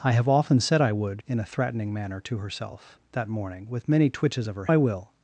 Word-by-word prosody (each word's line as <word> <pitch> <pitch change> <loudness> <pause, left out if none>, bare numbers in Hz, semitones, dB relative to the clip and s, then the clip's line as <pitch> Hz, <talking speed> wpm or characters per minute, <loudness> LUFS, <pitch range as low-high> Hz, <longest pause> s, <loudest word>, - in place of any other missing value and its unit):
"I 130 -2 +3
have 120 +2 +3
often 140 0 +5
said 155 +8 +4
I 130 -7 +4
would," 105 -1 -4
in 125 -4 -2
a 110 - -3
threatening 115 -5 -3
manner, 100 -2 -7
to 115 +3 -6
herself, 100 -1 -10 0.2
that 115 -3 -4
morning, 100 -2 -7
with 120 -1 -7
many 150 -1 +5
twitches 125 -4 -2
of 105 - -7
her 100 +9 -1
I 160 - +7
will!" 105 -8 0
115 Hz, 240 wpm, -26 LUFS, 105-135 Hz, 0.2 s, I